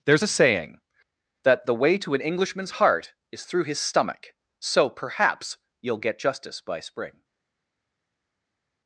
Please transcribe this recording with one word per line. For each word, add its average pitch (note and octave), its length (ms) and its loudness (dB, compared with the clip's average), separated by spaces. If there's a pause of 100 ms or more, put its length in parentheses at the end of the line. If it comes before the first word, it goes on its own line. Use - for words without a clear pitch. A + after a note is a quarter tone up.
"There's D3 180 6
a G#3+ 40 0
saying, A2+ 520 2 (640)
that B2+ 240 4
the B2 80 2
way D3 240 2
to E3 160 -4
an C3 80 -2
Englishman's F3+ 500 -4
heart G#2 400 0 (200)
is - 120 -16
through F3+ 200 -2
his C#3+ 140 -6
stomach. - 560 -2 (240)
So, D3+ 300 2
perhaps, - 720 -4 (240)
you'll A2+ 240 -4
get A2 120 -2
justice - 420 -6
by E2 200 -8
spring." - 380 -14 (1700)